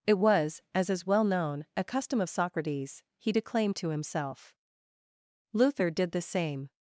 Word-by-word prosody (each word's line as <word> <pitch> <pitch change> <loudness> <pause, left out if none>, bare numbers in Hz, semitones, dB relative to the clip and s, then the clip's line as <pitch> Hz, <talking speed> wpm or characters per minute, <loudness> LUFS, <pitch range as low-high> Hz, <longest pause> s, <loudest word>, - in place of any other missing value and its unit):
It 210 - +8
was, 190 -7 +3
as 185 0 +1
is 185 -2 -1
well 200 +3 +5
known, 160 -7 0
a - - +1
custom 260 +1 -1
of 175 - -2
Socrates; 155 -6 -3
he 220 - -1
declaimed 220 -2 +1
to 170 - -3
himself. 150 -3 -5 1.0
Luther 240 -6 +4
did 170 +1 -1
the 180 - 0
same. 155 -6 -3
180 Hz, 155 wpm, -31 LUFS, 155-210 Hz, 1.0 s, It